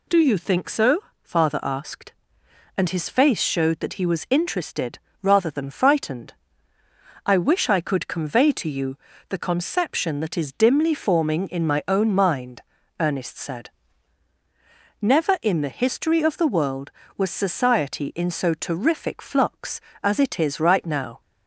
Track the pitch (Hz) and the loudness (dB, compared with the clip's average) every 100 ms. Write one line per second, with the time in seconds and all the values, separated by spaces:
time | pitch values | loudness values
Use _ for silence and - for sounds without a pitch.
0 | _ 339 302 196 - 180 - - 226 339 | _ 4 4 2 2 0 0 0 2 2
1 | _ _ _ 170 156 143 - 135 - - | _ _ _ 2 2 0 -4 -6 -8 -16
2 | - _ _ _ _ _ _ - 180 180 | -18 _ _ _ _ _ _ -4 -2 -2
3 | - - 294 208 - - 160 165 170 - | -4 2 2 2 -2 0 0 0 -4 -2
4 | 180 165 - 294 339 190 - - 123 - | -2 -2 0 0 0 -4 -6 -6 -6 -8
5 | _ _ 196 202 175 143 135 - 269 294 | _ _ 2 2 2 -6 -8 2 2 2
6 | - 123 113 _ _ _ _ _ _ _ | -2 -10 -10 _ _ _ _ _ _ _
7 | - - - 190 185 269 - 190 - 185 | -20 -6 2 2 2 0 2 0 0 -4
8 | - 175 151 214 302 - 160 135 135 131 | -2 -4 0 4 2 2 -4 -4 -4 -6
9 | _ - _ 175 - 175 - - 349 - | _ -20 _ -6 -2 -2 -2 -2 -2 -4
10 | 170 143 160 - 147 _ 220 285 320 302 | -4 -4 -4 -4 -6 _ 4 6 2 0
11 | - 170 156 156 190 175 165 147 - 196 | 2 2 2 0 -2 -2 0 0 0 0
12 | 220 190 190 139 127 123 _ _ _ - | 2 2 2 0 -6 -16 _ _ _ -2
13 | 156 139 120 - - 123 - _ _ _ | -2 -2 -8 -12 -10 -10 -12 _ _ _
14 | _ _ _ _ _ _ _ _ _ _ | _ _ _ _ _ _ _ _ _ _
15 | 202 285 339 381 220 170 143 - 254 - | 2 2 2 0 2 0 -2 -2 -2 -2
16 | 320 330 311 - 320 196 139 135 139 _ | 0 2 0 0 0 0 0 -4 -10 _
17 | - - 190 - 190 - 254 220 143 - | -20 -4 -4 -2 -4 0 2 2 0 -4
18 | 143 - 175 - 175 160 - 170 247 320 | -6 -2 -4 0 -2 -2 -4 0 0 0
19 | - - - 277 214 _ - - - - | -6 -8 -4 0 0 _ -12 -12 -14 -4
20 | 196 208 277 - 151 - 160 185 170 151 | -2 2 0 0 -2 2 2 2 0 -4
21 | 123 123 _ _ | -6 -12 _ _